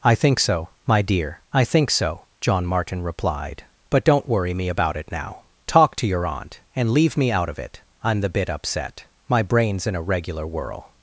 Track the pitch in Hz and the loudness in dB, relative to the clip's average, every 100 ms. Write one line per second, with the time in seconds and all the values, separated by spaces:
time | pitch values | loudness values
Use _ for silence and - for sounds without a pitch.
0 | 123 113 147 131 - 87 82 _ - 107 | 4 4 2 2 0 -2 -4 _ 0 2
1 | 98 95 73 - _ 139 120 165 143 - | 4 0 0 -8 _ 0 2 2 2 0
2 | 82 82 _ _ - 92 87 90 87 92 | -2 -4 _ _ 0 0 2 0 -2 -4
3 | 87 - 92 73 71 69 - _ _ 135 | -6 -2 -2 -2 -8 -12 -18 _ _ 2
4 | 160 143 - 107 90 90 90 87 82 80 | 4 4 2 -2 0 -2 -2 0 -2 -2
5 | - 80 80 - _ _ - 160 156 - | -8 -8 -8 -14 _ _ 2 4 4 2
6 | 107 90 85 73 - - _ - 113 131 | -2 -2 -2 -6 -12 -18 _ -2 2 2
7 | 160 - 127 98 85 78 64 - _ _ | 2 2 2 2 -2 -6 -10 -14 _ _
8 | 113 104 98 98 92 73 - - 67 - | -2 0 0 -2 -2 -4 -4 -6 -6 -12
9 | - _ - 120 101 117 113 98 110 92 | -20 _ 0 0 2 2 2 0 -2 -4
10 | 85 92 82 78 80 80 64 - - _ | -2 -2 -2 -6 -6 -6 -6 -10 -14 _